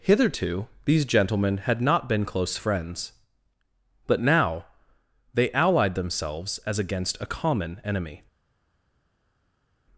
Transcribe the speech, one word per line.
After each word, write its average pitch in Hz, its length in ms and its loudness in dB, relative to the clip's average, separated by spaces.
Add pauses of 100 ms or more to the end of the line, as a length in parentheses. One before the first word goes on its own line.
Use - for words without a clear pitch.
Hitherto 151 640 2 (180)
these 151 200 4
gentlemen 101 520 2
had 117 220 -2
not 131 300 0
been 104 160 0
close 90 320 -4
friends; 87 580 -4 (960)
but 107 140 2
now 117 460 2 (680)
they 123 180 2
allied 135 440 2
themselves 87 640 -6
as 104 200 -4
against 92 420 -4
a - 60 -6
common 92 560 -4
enemy. 90 400 -4 (1800)